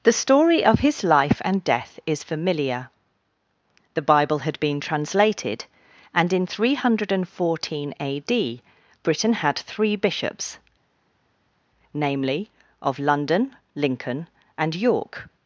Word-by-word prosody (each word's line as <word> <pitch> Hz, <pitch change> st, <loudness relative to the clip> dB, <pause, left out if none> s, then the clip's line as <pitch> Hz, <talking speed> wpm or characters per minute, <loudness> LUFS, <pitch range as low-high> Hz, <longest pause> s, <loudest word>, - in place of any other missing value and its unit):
The 230 Hz, -, +8 dB
story 300 Hz, +8 st, +5 dB
of 220 Hz, 0 st, +6 dB
his 290 Hz, -2 st, +1 dB
life 145 Hz, -5 st, +4 dB
and 195 Hz, -1 st, 0 dB
death 120 Hz, -, -1 dB
is 155 Hz, -2 st, -2 dB
familiar. 150 Hz, -7 st, -2 dB, 1.0 s
The 160 Hz, -, -1 dB
Bible 150 Hz, 0 st, +4 dB
had 150 Hz, +3 st, -5 dB
been 145 Hz, -1 st, 0 dB
translated, 190 Hz, +9 st, 0 dB, 0.5 s
and 175 Hz, +1 st, +2 dB
in 185 Hz, -1 st, +1 dB
three 230 Hz, +8 st, +1 dB
hundred 215 Hz, -8 st, +1 dB
fourteen 160 Hz, -5 st, -3 dB
A 140 Hz, 0 st, -4 dB
D 145 Hz, -, -2 dB, 0.4 s
Britain 170 Hz, +8 st, +2 dB
had 150 Hz, -10 st, 0 dB
three 215 Hz, -1 st, -1 dB
Bishops, 205 Hz, -3 st, -3 dB, 1.4 s
namely, 140 Hz, +5 st, -2 dB, 0.3 s
of 140 Hz, 0 st, -2 dB
London, 145 Hz, -, +1 dB, 0.2 s
Lincoln, 140 Hz, +1 st, -3 dB, 0.3 s
and 160 Hz, +1 st, -1 dB
York. 240 Hz, +7 st, -1 dB
160 Hz, 120 wpm, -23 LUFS, 145-210 Hz, 1.4 s, The